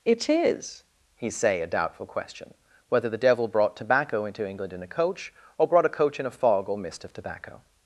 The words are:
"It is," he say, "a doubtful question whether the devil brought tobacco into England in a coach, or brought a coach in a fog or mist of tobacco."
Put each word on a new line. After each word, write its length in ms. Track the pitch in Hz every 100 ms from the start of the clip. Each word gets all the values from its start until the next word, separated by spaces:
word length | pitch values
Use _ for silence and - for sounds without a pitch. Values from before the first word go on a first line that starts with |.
"It 260 | - 233 -
is," 540 | 320 330 - - - _ _ _
he 140 | _ 117
say, 320 | - 110 92
"a 60 | 82
doubtful 380 | 101 82 -
question 480 | 104 104 - - - - _ _ _
whether 180 | 123 113
the 80 | 110
devil 300 | 127 120 113
brought 300 | 107 104 -
tobacco 480 | 110 127 151 110
into 200 | 104 98
England 280 | 98 98 95
in 100 | 90
a 40 | 90
coach, 460 | - 170 196 - _ - -
or 100 | 156
brought 180 | 170
a 40 | 160
coach 300 | - 147 143
in 60 |
a 60 | 131
fog 360 | - 123 98 98
or 100 | 101
mist 280 | 90 -
of 80 | -
tobacco." 480 | - 95 85 - - _ _